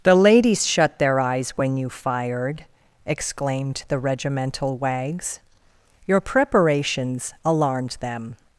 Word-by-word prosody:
"The 185 -1 +8
ladies 210 +2 +7
shut 155 -3 +3
their 135 -2 +3
eyes 125 -1 -1
when 135 -1 -2
you 130 -1 -4
fired!" 125 +6 -4 0.4
exclaimed 135 -2 -4
the 145 - -2
regimental 135 0 -3
wags. 135 +6 -4 0.7
"Your 195 +1 +4
preparations 145 - +1
alarmed 135 -6 0
them." 120 -2 -8
135 Hz, 110 wpm, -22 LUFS, 130-155 Hz, 0.7 s, The